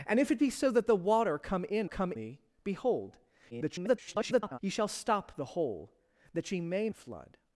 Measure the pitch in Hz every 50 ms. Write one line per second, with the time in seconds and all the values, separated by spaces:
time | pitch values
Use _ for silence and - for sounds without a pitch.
0 | 147 - 214 240 285 - 311 226 294 262 - - 285 269 214 240 - - 226 190
1 | 170 202 220 226 226 190 147 151 - - 202 180 180 - 202 214 214 165 - -
2 | 190 175 - 113 110 110 131 - _ _ _ _ _ 202 190 - - 254 202 127
3 | 98 95 - _ _ _ _ _ - - 233 240 240 151 - 180 180 220 247 220
4 | - - - 214 226 - 233 247 214 196 131 - - 196 - - 214 202 - -
5 | - - 214 202 190 - - - 139 - - 175 160 127 101 78 82 - _ _
6 | _ _ _ _ _ - - 165 - - 202 180 170 170 180 196 220 220 - -
7 | - 127 113 78 64 65 - _ _ _ _